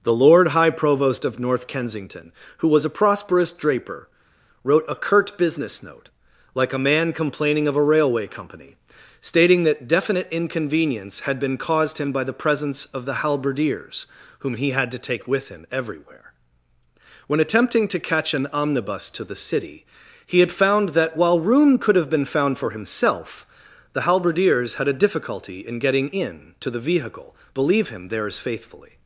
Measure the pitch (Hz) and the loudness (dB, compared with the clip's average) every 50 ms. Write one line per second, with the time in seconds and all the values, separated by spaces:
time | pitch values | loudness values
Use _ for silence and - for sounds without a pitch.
0 | _ 117 117 117 131 147 165 180 180 156 139 165 165 165 160 - 156 147 143 135 | _ 0 2 6 8 8 8 8 6 4 4 4 4 4 2 2 2 2 2 2
1 | 139 135 123 - 151 135 110 120 123 127 127 123 - - - 135 123 117 107 104 | 2 0 0 0 -4 -4 -4 -4 -2 -2 -2 -2 -4 -8 -8 -6 -6 -6 -8 -10
2 | 95 90 - 87 - 82 _ - - - - _ - 160 151 151 135 147 - - | -12 -12 -16 -18 -18 -20 _ -20 -20 -20 -8 _ 2 4 4 4 4 0 0 2
3 | 208 202 202 202 - - 180 180 175 - - - - 151 135 120 - - 90 71 | 2 2 2 0 0 0 2 2 2 0 -4 -2 -2 0 0 0 -4 -8 -14 -14
4 | - _ _ _ _ _ _ _ _ _ _ _ _ 131 147 156 156 - 139 - | -14 _ _ _ _ _ _ _ _ _ _ _ _ 2 2 2 2 0 -8 -8
5 | - - 196 208 196 - - - 175 165 139 147 123 101 - - - 80 69 - | -2 4 4 4 4 2 -2 -2 0 0 0 -4 -6 -6 -6 -8 -8 -12 -18 -20
6 | _ - _ _ _ _ _ _ _ _ _ 127 131 127 139 131 131 139 147 156 | _ -20 _ _ _ _ _ _ _ _ _ -2 -2 0 0 -2 0 2 2 2
7 | 165 170 156 - 160 143 - - 156 147 151 151 151 147 135 147 147 147 156 156 | 0 -2 -2 -4 -4 -6 -4 -2 -2 0 0 0 0 0 2 2 2 4 4 4
8 | 156 135 120 113 104 92 - - 95 87 - 80 69 67 - _ _ _ - - | 4 2 0 -2 -4 -6 -12 -16 -16 -16 -18 -20 -20 -20 -20 _ _ _ -20 -20
9 | - - _ _ - - - 131 170 175 180 175 170 156 147 - 127 120 156 185 | -20 -20 _ _ -8 0 2 4 6 6 4 4 4 2 0 0 0 0 0 0
10 | - - 196 180 180 - 165 165 170 165 - 170 156 143 147 165 160 151 123 107 | 2 0 -2 -2 -2 -4 -4 -4 -4 -4 -4 -4 -2 0 0 0 0 0 -2 -4
11 | 95 101 - - - 143 135 123 139 135 135 123 - - 160 160 156 151 - - | -6 -8 -10 -6 -4 -4 -4 -2 -2 -4 -4 -4 -2 0 0 2 0 0 -2 -4
12 | 143 143 131 135 127 131 127 - - 151 147 135 147 143 135 - - - - 135 | -4 -4 -2 -4 -4 -4 -8 -4 -2 0 0 0 -2 -2 -2 -4 -6 -4 -8 -8
13 | 120 131 123 - - 151 147 139 131 139 135 143 151 147 117 87 - - - - | -6 -6 -6 -2 -2 -2 -2 0 -2 -4 -2 0 -2 -2 -2 -4 -8 -12 -12 -12
14 | - _ - - - - - _ - 135 120 110 139 139 127 135 131 120 127 117 | -12 _ -18 -20 -20 -20 -20 _ -6 -6 -4 -2 -2 -2 0 -2 -2 -4 -4 -8
15 | - - 123 110 - 123 135 135 - - 92 80 82 _ 123 131 123 110 92 76 | -4 -4 -6 -6 -2 -4 -4 -4 -4 -8 -18 -18 -12 _ -6 -6 -6 -6 -12 -12
16 | 71 - - - _ - _ _ _ _ _ _ _ _ _ _ _ _ _ _ | -16 -20 -20 -20 _ -20 _ _ _ _ _ _ _ _ _ _ _ _ _ _
17 | _ - - - _ - 147 156 156 156 - 226 254 247 - 226 214 - - 165 | _ -20 -20 -20 _ -2 0 0 0 2 4 2 2 4 2 0 0 0 -2 -4
18 | - - 170 156 151 - - 135 135 143 151 147 147 151 143 127 101 98 101 95 | -2 -2 -2 -2 0 0 -2 -2 -4 -4 -4 -4 -2 0 -2 -2 -2 -4 -8 -6
19 | - - - - 110 90 98 - - - 170 147 87 76 73 - _ _ _ - | -6 -8 -6 -8 -10 -8 -4 -4 -2 -2 -2 -4 -4 -6 -16 -20 _ _ _ -20
20 | - - - - _ - 175 175 180 175 - - 196 196 208 214 208 175 139 160 | -20 -20 -20 -20 _ 0 4 4 4 4 2 0 2 4 4 2 2 2 2 2
21 | 160 160 - 151 175 170 175 170 160 196 247 285 302 285 262 - - 214 196 180 | 0 2 2 2 2 4 4 2 4 4 4 6 6 6 4 4 2 2 2 2
22 | 156 139 156 147 139 - - 156 143 139 131 - 131 117 104 110 101 - - - | 2 2 0 -2 0 0 0 0 0 0 0 -2 -6 -6 -6 -6 -6 -4 -2 2
23 | 247 220 127 87 82 - - - - _ _ _ - - - - _ _ _ 135 | 2 2 0 -2 -8 -14 -16 -18 -20 _ _ _ -20 -20 -20 -20 _ _ _ -2
24 | - 170 180 190 170 175 160 170 190 180 143 123 123 117 - - 135 143 139 131 | 0 2 2 2 2 0 0 2 2 2 2 2 0 -4 -4 -2 -2 -2 2 2
25 | 190 196 - 160 - - 110 95 - - 92 92 101 113 120 117 123 135 131 135 | 0 0 0 -4 -6 -6 -10 -10 -10 -12 -14 -12 -10 -10 -8 -2 -2 0 0 0
26 | 135 147 185 196 160 104 85 78 67 - _ _ - 131 117 120 117 151 180 165 | -2 -2 -4 -6 -6 -6 -8 -12 -20 -20 _ _ -8 -6 -6 -6 -4 -2 -2 -2
27 | 123 110 - - - - _ _ _ _ _ 135 135 151 196 220 196 - 117 92 | -2 -6 -12 -14 -18 -18 _ _ _ _ _ -2 0 2 2 2 0 -2 -8 -14
28 | 90 92 110 110 107 104 - - - 131 117 104 - - - 71 71 - _ _ | -10 -6 -6 -4 -4 -4 -6 -6 -6 -6 -8 -8 -10 -18 -20 -20 -20 -20 _ _
29 | _ | _